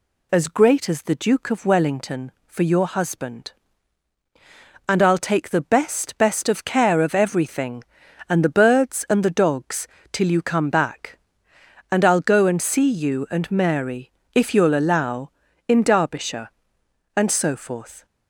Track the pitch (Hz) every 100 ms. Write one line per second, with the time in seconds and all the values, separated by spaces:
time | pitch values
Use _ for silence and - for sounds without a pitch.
0 | _ _ _ 180 165 - 220 277 - 156
1 | - 156 214 262 - 226 196 185 156 135
2 | - 131 131 _ _ - 175 175 180 196
3 | 175 - 127 117 - _ _ _ _ _
4 | _ _ _ _ _ - - _ - 190
5 | 190 185 - 208 - 175 - 240 311 -
6 | - - 214 - - 208 - 262 226 165
7 | 160 190 208 190 151 - 127 120 - _
8 | _ _ - 170 160 202 220 254 262 -
9 | - 208 190 175 180 135 - - - _
10 | _ - 185 170 - 170 151 160 135 -
11 | - - _ _ _ _ _ - _ 185
12 | 190 180 - 208 190 175 - - 277 196
13 | 147 135 139 170 170 190 180 147 131 123
14 | 131 _ _ 247 240 208 165 147 156 170
15 | 131 123 139 _ _ _ - 233 226 202
16 | 160 151 - 117 113 _ _ _ _ _
17 | _ - 208 - 165 131 - 120 - -
18 | _ _